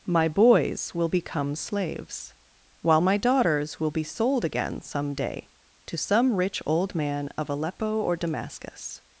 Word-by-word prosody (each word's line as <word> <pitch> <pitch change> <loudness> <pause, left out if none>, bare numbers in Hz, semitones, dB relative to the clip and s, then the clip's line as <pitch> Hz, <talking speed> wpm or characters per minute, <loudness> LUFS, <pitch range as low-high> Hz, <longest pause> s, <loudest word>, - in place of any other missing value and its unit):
My 165 -3 +3
boys 210 +3 +4
will 170 -1 +1
become 145 -5 -2
slaves, 195 +1 -5 0.5
while 160 -1 +5
my 190 +3 +4
daughters 200 - +2
will 155 -1 0
be 160 0 -2
sold 240 - 0
again 160 - -2
some 145 0 -4
day - - -5 0.4
to - - -7
some 235 +9 +3
rich 190 0 -1
old 175 +5 0
man 145 -2 -2
of 155 - -4
Aleppo 175 +9 -2
or 175 -5 +1
Damascus. 170 -2 -7
170 Hz, 150 wpm, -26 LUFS, 155-200 Hz, 0.5 s, while